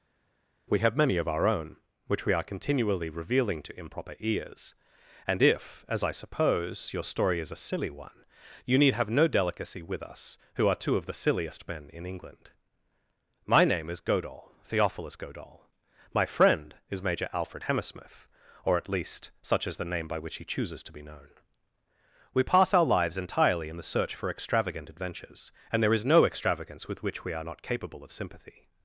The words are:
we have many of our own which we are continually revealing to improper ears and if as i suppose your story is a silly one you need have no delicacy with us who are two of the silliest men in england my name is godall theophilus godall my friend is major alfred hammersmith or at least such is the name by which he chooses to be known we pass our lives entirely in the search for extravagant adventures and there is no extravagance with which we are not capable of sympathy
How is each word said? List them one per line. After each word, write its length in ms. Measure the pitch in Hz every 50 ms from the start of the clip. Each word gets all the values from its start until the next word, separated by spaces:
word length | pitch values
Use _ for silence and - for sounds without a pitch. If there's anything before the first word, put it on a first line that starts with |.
| _ _ _ _ _ _ _ _ _ _ _ _ _ -
we 120 | 113 95
have 160 | 113 117 113
many 200 | 135 151 135 98
of 120 | 85 80 80
our 180 | 78 78 90
own 300 | 107 110 85 78 76 76 _ _ _ _ _ _
which 200 | - 104 - -
we 60 | 107
are 100 | 92 85
continually 680 | 85 - 101 92 - - 143 135 113 104 98 87 85 80
revealing 540 | 76 82 82 90 120 131 123 104 87 78
to 160 | 71 - - 90
improper 360 | 87 78 - 90 80 - 76 -
ears 560 | 107 113 110 87 78 82 - - - - - _ _ _ _ _ _ - - - -
and 140 | - 95 92
if 420 | 123 147 95 - - - - - - -
as 140 | 113 107
i 80 | 101 80
suppose 800 | 76 - - - - - 156 143 107 87 85 92 98 - - -
your 100 | - 90
story 380 | 82 - - - 104 95 90 85
is 100 | 80 78
a 160 | - - -
silly 220 | - 180 175 120 80
one 360 | 73 71 69 - - - _ _ _ - - - - - _
you 120 | - 123
need 160 | 135 147 139
have 160 | 110 113 113 104
no 180 | 113 135 165
delicacy 540 | 156 113 101 92 87 - - 90 - - 92
with 220 | 85 90 95 82
us 340 | - - - - - - - _ _ _ _
who 120 | - 113
are 80 | 101 92
two 200 | - - 151 127
of 120 | 95 87
the 60 | -
silliest 540 | - - - 151 131 95 82 78 - - -
men 220 | - 85 78 73 71
in 140 | - 85 87
england 460 | 90 95 87 - 73 - _ _ - _ _ _ _ _ _ _ _ _ _ _ _ _ _ _ _ _ _ _
my 180 | - 110 139 180
name 240 | 151 98 85 78 80
is 120 | 87 -
godall 480 | _ - 107 92 80 69 65 - - - _ _
theophilus 540 | _ - 110 107 107 95 - - 85 73 -
godall 540 | - 80 71 71 78 76 - - - _ _ _ _ _ _ _ _ - -
my 140 | _ 107 95
friend 480 | - - - 185 196 120 78 73 76 - _ _ _
is 100 | 101 95
major 280 | 92 95 87 - 92 -
alfred 320 | - 87 82 - - 76
hammersmith 640 | - - 139 117 - - - - - - - - - _ _ _ _ - - - -
or 120 | 95 90
at 120 | 85 - -
least 420 | 98 92 85 - - - - - _ _
such 260 | - - 113 95 - 95
is 80 | 85
the 80 | - 90
name 240 | 85 87 85 80 78
by 100 | 82 80
which 180 | 78 80 -
he 80 | - 90
chooses 380 | - - - 117 87 82 73
to 100 | - -
be 100 | 82 76
known 260 | 76 76 76 73 71 69 - - _ _ _ _ _ _ _ _ _ _ _ _ _ _ _ _ _ _ _
we 80 | 131
pass 320 | 127 - - 185 190 - -
our 100 | 180 170
lives 320 | 135 104 90 85 85 87
entirely 520 | 92 92 - - 160 160 123 92 85 80 78
in 80 | 82
the 140 | 85 82 -
search 260 | - 117 95 - -
for 140 | - - 92
extravagant 600 | 87 - - - - 113 104 92 82 80 76 -
adventures 640 | 76 - 92 90 87 - - - - - - - _ - - -
and 80 | - 113
there 140 | 110 107 113
is 100 | 110 104
no 200 | 131 156 170 131
extravagance 640 | 92 - - - 98 87 80 82 - 78 73 - -
with 160 | 98 - -
which 200 | 98 - - -
we 80 | 92
are 120 | 82 80 80
not 180 | 82 78 -
capable 400 | - - 123 117 - 82 90 -
of 80 | - -
sympathy 560 | - - 101 90 - - - - - - _ _ _ _